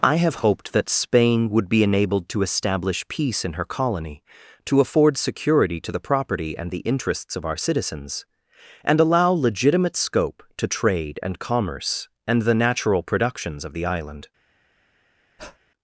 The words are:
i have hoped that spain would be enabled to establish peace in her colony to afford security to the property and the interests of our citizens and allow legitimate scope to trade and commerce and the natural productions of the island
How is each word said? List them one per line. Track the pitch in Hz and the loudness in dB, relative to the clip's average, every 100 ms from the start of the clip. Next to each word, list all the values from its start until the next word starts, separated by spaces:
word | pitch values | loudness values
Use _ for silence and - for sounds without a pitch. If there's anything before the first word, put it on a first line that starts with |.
i | 127 | 2
have | 165 170 135 | 2 0 2
hoped | 107 98 - | 0 0 0
that | 110 - | -2 0
spain | - - 123 120 117 113 | -4 2 4 4 2 2
would | 107 90 | 0 2
be | 110 | 2
enabled | 104 98 101 98 87 | 4 4 2 0 -2
to | 107 | -4
establish | 95 - 104 95 90 - - | -2 -2 -2 -2 -2 -4 -8
peace | - 143 - | -4 -2 -2
in | 92 | -6
her | 80 | -6
colony | - - 131 92 80 73 _ - - _ | -6 -2 -2 -2 -6 -12 _ -20 -20 _
to | - 135 | 2 2
afford | 131 160 151 139 | 4 6 4 4
security | - - - 156 92 82 | -6 -2 2 4 2 -2
to | - | -6
the | 90 | -8
property | - 135 135 87 80 | -2 -4 -2 -4 -4
and | - 85 | -6 -6
the | 87 | -4
interests | - 131 - 82 - | -2 -2 -2 -4 -6
of | 90 80 | -8 -6
our | 80 | -4
citizens | - 147 - 76 71 - - _ _ _ - - | -2 -2 -4 -10 -10 -12 -14 _ _ _ -20 -8
and | - 151 | 0 4
allow | 160 170 180 | 4 4 4
legitimate | 180 123 104 127 180 175 - | 2 0 4 2 4 0 -2
scope | - 107 82 - - - | -2 0 0 -4 -20 -6
to | 107 | -6
trade | - 113 90 76 71 | 0 0 0 -4 -6
and | 95 90 | -8 -8
commerce | - 120 92 69 - - - _ - | -2 -2 -2 -6 -8 -8 -10 _ 0
and | 117 | 0
the | 110 | 2
natural | 113 120 123 110 95 | 2 2 0 0 0
productions | - 98 120 - 85 73 | 0 0 0 -4 -10 -8
of | 78 | -10
the | 80 87 | -6 -4
island | 87 73 76 - _ _ _ _ _ _ _ _ _ _ _ - _ _ _ | -4 -6 -12 -18 _ _ _ _ _ _ _ _ _ _ _ -20 _ _ _